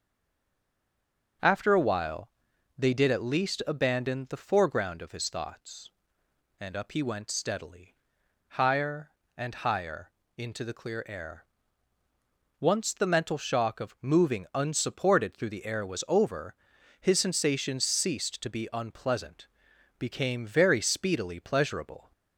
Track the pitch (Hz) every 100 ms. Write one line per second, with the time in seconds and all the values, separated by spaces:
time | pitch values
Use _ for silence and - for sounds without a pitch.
0 | _ _ _ _ _ _ _ _ _ _
1 | _ _ _ _ 170 196 208 196 120 92
2 | 80 80 98 _ _ _ _ - 131 123
3 | 139 113 117 151 190 - - 147 131 127
4 | 123 131 131 139 - 202 180 120 95 87
5 | 85 90 - 90 78 - - - - _
6 | _ _ _ _ _ _ 98 95 104 156
7 | 131 104 107 - - 98 85 87 90 _
8 | _ _ _ _ _ - 131 139 147 147
9 | 151 _ _ - 123 - 123 101 85 78
10 | - _ _ - 120 107 117 - 120 113
11 | 113 98 80 85 _ _ _ _ _ _
12 | _ _ _ _ _ _ 147 214 - -
13 | 190 170 160 151 - 127 113 - 110 _
14 | 123 160 165 110 90 135 147 156 165 -
15 | 185 185 101 - 113 101 107 110 98 90
16 | - 180 190 82 85 _ _ _ - _
17 | 180 185 190 - 151 135 - 131 - -
18 | 190 117 - - 120 113 110 117 117 -
19 | 131 120 80 - - _ _ _ _ _
20 | 123 - 131 120 110 127 185 123 - -
21 | 190 151 90 85 - 139 147 87 73 -
22 | _ _ _